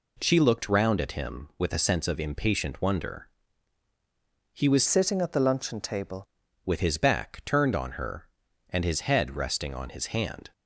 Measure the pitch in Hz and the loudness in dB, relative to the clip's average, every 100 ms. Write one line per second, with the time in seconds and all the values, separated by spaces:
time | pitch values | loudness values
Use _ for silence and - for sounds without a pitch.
0 | _ - - 170 139 117 - 101 113 98 | _ -6 2 6 6 4 2 2 4 2
1 | 69 - 62 62 73 _ 87 - - 87 | -2 -4 -6 -8 -14 _ -2 0 0 0
2 | 82 76 76 73 110 101 76 - 95 95 | 0 -2 -4 -2 0 0 -4 -2 0 0
3 | - 50 - _ _ _ _ _ _ _ | -2 -10 -18 _ _ _ _ _ _ _
4 | _ _ _ _ _ - 143 135 - 185 | _ _ _ _ _ 0 4 4 4 2
5 | 190 190 175 143 131 131 - 110 - 101 | 2 0 0 2 2 2 -4 -8 -6 -6
6 | 98 95 98 _ _ _ - 85 87 78 | -6 -10 -12 _ _ _ -2 0 0 2
7 | 139 76 - - - 143 139 95 64 - | 2 2 -4 -14 -2 2 2 0 -4 -6
8 | - 92 _ _ _ _ _ 90 85 80 | -8 -8 _ _ _ _ _ -2 0 -2
9 | - 135 67 69 65 - 71 65 65 69 | 2 0 0 -4 -4 -4 -6 -6 -10 -8
10 | - 113 95 - - _ | -6 -4 -4 -8 -18 _